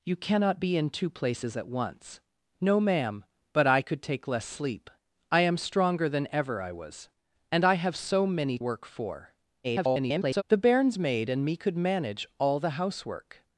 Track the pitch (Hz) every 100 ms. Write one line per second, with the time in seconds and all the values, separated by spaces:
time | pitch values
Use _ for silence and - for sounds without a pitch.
0 | - 175 - 208 202 185 185 170 151 -
1 | 175 - 127 120 120 113 82 123 113 -
2 | - - _ _ _ _ 185 202 208 175
3 | 117 104 - _ _ 151 139 131 - 147
4 | - 135 - 117 - - 143 101 - _
5 | _ _ _ 170 175 175 - 196 180 175
6 | 160 143 143 151 135 110 92 87 78 -
7 | - _ _ _ _ 170 185 185 180 -
8 | - 196 196 175 139 123 120 113 - -
9 | 107 71 - _ _ _ 127 120 143 131
10 | 131 156 139 160 - 214 240 254 269 190
11 | 156 117 113 131 143 170 208 170 180 190
12 | 123 101 - _ 143 143 165 143 190 -
13 | 120 87 _ - _